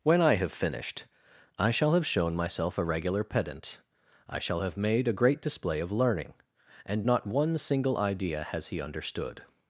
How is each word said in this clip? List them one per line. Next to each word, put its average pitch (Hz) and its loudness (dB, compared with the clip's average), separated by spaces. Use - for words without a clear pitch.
When 170 6
I 156 6
have 90 0
finished - -4
I 104 4
shall 151 2
have 170 2
shown 85 2
myself 85 -2
a 92 0
regular 85 0
pedant, 76 -4
I - -8
shall 85 -2
have 90 -2
made 110 0
a 117 0
great 123 4
display 82 -2
of 87 -4
learning, 104 0
and 104 -2
not 123 2
one 147 0
single 135 0
idea 92 -2
has 80 -6
he 85 -4
understood. 73 -8